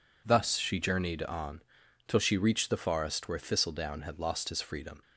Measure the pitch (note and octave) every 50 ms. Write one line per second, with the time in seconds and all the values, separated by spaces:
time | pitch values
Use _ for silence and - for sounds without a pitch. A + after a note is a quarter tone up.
0 | _ _ _ _ _ A2 A#2+ A2+ - - - - - - G2 F2+ - F#2 F#2 F#2
1 | F2+ F2 E2+ D#2 - - D#2+ E2 D#2 C#2+ D2 D2+ - _ - - - - _ _
2 | _ - - G#2+ - - G#2 F#2+ G2 A2 A2+ - - - - - - F2+ E2 D#2+
3 | D#2 D#2 - - - - E2+ D#2 - - G#2+ - - E2+ D#2 D#2+ D#2 D2+ D2 C#2+
4 | D2 D#2+ D2+ E2 E2 D#2+ E2 - - - E2+ - - - - D2 C2 - - -
5 | _ _ _